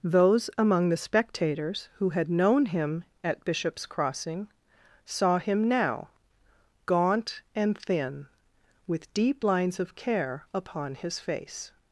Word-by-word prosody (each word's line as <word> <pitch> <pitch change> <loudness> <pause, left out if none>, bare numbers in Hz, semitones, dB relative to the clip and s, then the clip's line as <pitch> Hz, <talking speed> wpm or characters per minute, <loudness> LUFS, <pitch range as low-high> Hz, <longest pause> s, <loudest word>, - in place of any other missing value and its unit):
Those 185 +6 +6
among 185 -6 +4
the 165 - +2
spectators 170 -6 -1
who 190 -2 +1
had 170 -1 -1
known 200 +11 +5
him 165 - -2 0.2
at 160 -4 -3
Bishop's 165 -1 -2
Crossing 165 +6 -4 0.6
saw 180 -2 +2
him 205 +3 +1
now, 250 0 +1 0.8
gaunt 195 - +2
and 210 -1 +1
thin, 140 -7 -3 0.6
with 165 -3 -5
deep 245 +4 +1
lines 185 -2 +1
of 185 0 -4
care 165 - -2
upon 150 -7 -6
his 170 +5 -5
face. - - -7
180 Hz, 125 wpm, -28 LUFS, 165-210 Hz, 0.8 s, Those